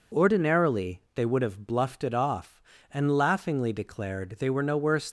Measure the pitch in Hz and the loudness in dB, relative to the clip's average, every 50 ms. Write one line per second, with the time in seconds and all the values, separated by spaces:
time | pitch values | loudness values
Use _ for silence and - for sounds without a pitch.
0 | _ _ 113 143 175 196 220 196 160 151 160 170 175 151 123 104 92 90 90 - | _ _ 2 4 4 4 4 4 4 4 4 4 4 2 2 0 -2 -4 -6 -10
1 | _ _ _ - 117 117 123 131 127 110 92 101 104 - 117 120 131 131 - _ | _ _ _ -2 0 2 2 0 0 -2 -4 -8 -8 -4 0 0 0 -2 -4 _
2 | - 127 113 120 131 143 123 90 - - _ _ _ _ - - _ _ - 143 | -6 -2 -2 -2 -2 -2 -4 -6 -8 -14 _ _ _ _ -20 -20 _ _ -4 -2
3 | 143 143 143 143 143 156 190 185 - 180 151 135 123 117 104 107 101 - - - | 0 2 2 2 2 2 2 0 -2 -4 -2 0 0 -2 -2 -4 -8 -8 -8 -8
4 | 104 98 95 95 95 92 110 - 135 131 131 139 143 147 147 147 143 151 156 151 | -6 -6 -4 -6 -6 -8 -8 -4 -2 -2 0 0 0 0 0 0 2 2 0 0
5 | - - | 0 -4